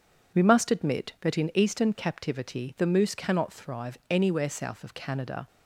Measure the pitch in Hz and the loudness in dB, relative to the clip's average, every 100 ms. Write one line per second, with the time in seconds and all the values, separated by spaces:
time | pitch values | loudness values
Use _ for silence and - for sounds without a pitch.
0 | _ _ _ 180 190 233 - 208 151 123 | _ _ _ 4 6 6 4 0 0 -2
1 | - _ 165 160 156 190 208 - 220 208 | -6 _ -2 0 0 2 0 2 0 0
2 | 175 - - 131 127 139 127 - 175 180 | -4 -4 -6 -6 -6 -8 -8 -2 2 4
3 | 208 - - 185 - - - 120 123 - | 2 -2 -2 0 -2 -8 -10 -8 -8 -12
4 | _ 180 190 160 143 - 123 - - - | _ 2 2 2 -2 -4 -8 -8 -14 -12
5 | - 135 127 - 127 _ | -6 -6 -6 -8 -10 _